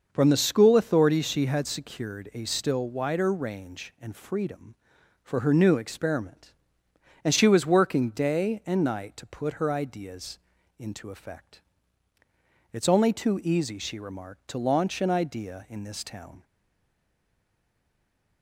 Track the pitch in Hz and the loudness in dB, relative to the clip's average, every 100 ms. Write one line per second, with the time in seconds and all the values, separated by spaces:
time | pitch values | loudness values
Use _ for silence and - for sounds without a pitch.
0 | _ - 143 139 - - 214 233 - 170 | _ 2 4 4 0 6 8 8 4 4
1 | 151 160 147 151 135 147 143 - 135 - | 4 4 -2 -2 -2 -2 -4 -10 -12 -12
2 | 110 101 98 120 110 - 147 131 123 127 | -10 -10 -12 -10 -6 -4 -2 -2 -4 -4
3 | 131 170 190 190 123 101 92 87 - _ | -2 0 0 0 -6 -8 -12 -16 -18 _
4 | 113 101 - 196 185 - 101 - _ _ | -14 -14 -8 -4 -4 -8 -18 -20 _ _
5 | _ _ - 127 139 151 190 135 110 - | _ _ -4 0 4 6 6 4 -2 -6
6 | 160 147 95 _ - _ _ _ _ _ | -4 -4 -6 _ -20 _ _ _ _ _
7 | _ _ 147 - 214 190 151 185 185 143 | _ _ -2 4 6 6 6 4 4 0
8 | 120 110 143 156 196 220 - 185 143 110 | -2 -2 -2 0 -2 -4 -2 0 0 -2
9 | 101 - - - 147 147 151 143 139 107 | -8 -16 -20 -8 -8 -4 -4 -2 -6 -10
10 | 95 92 - - _ _ _ _ 113 98 | -14 -12 -14 -16 _ _ _ _ -12 -10
11 | 107 95 - 80 _ - _ _ _ _ | -14 -14 -14 -16 _ -20 _ _ _ _
12 | _ _ _ _ _ _ _ 113 - 190 | _ _ _ _ _ _ _ -4 2 4
13 | 226 - 226 190 170 170 135 101 - 110 | 2 0 -2 -2 0 0 -2 -8 -10 -10
14 | 101 95 92 92 - 131 123 143 185 - | -12 -12 -14 -18 -12 -4 0 0 0 -2
15 | 185 180 165 120 98 92 107 110 101 104 | 0 0 -2 -6 -10 -12 -12 -12 -12 -12
16 | - 101 85 90 _ _ _ _ _ _ | -12 -14 -16 -20 _ _ _ _ _ _
17 | _ _ _ _ _ _ _ _ _ _ | _ _ _ _ _ _ _ _ _ _
18 | _ _ _ _ | _ _ _ _